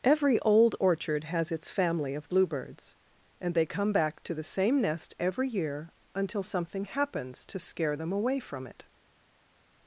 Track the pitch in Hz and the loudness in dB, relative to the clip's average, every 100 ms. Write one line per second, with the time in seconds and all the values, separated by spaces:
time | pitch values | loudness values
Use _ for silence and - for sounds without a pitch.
0 | 247 302 285 247 220 208 233 - 185 165 | 4 4 4 4 6 6 6 4 2 2
1 | - 151 151 165 165 160 - - 175 170 | 0 -2 0 -2 0 -4 -4 0 2 2
2 | 139 143 - 185 180 147 127 147 - _ | -2 -4 0 2 2 0 -6 -14 -20 _
3 | _ _ _ _ 175 165 160 170 208 185 | _ _ _ _ 0 2 0 0 2 2
4 | 156 - - 156 156 - 196 285 185 160 | 0 -2 -6 -6 -4 0 2 2 2 -2
5 | - - 180 185 262 226 156 143 160 _ | -8 -4 -2 -2 -2 -2 -2 -4 -10 _
6 | _ 196 196 208 185 180 175 196 202 285 | _ -4 -2 -4 -4 -4 -4 -6 -6 -4
7 | 285 160 127 127 - 185 - - 156 147 | -2 -4 -6 -12 -10 -10 -10 -2 -2 0
8 | 160 196 233 269 - 135 127 - - _ | -2 -2 -2 -2 -6 -10 -10 -14 -20 _
9 | _ _ _ _ _ _ _ _ | _ _ _ _ _ _ _ _